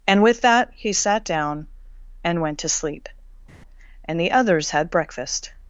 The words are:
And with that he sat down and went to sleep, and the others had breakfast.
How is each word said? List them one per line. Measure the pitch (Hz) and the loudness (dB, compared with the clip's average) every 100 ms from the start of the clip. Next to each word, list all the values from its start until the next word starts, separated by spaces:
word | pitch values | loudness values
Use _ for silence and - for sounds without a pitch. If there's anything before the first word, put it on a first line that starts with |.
| - | 4
And | 196 | 4
with | 214 240 | 4 4
that | 247 233 - | 4 4 0
he | - 214 | -6 -4
sat | 196 208 214 | -2 0 -2
down | - 160 147 147 156 - - - - - | -2 -4 -2 -6 -12 -20 -20 -20 -20 -6
and | 170 170 | -4 -2
went | 156 151 | -4 -4
to | 156 | -6
sleep, | - 156 151 - - - - - - - - - - - | -4 -6 -8 -16 -20 -20 -20 -20 -20 -20 -20 -20 -18 -6
and | 165 | -2
the | 175 | 2
others | 254 226 165 151 | 2 4 2 2
had | 147 165 | -2 0
breakfast. | 175 156 - 127 - - - | -2 -2 -10 -8 -8 -10 -20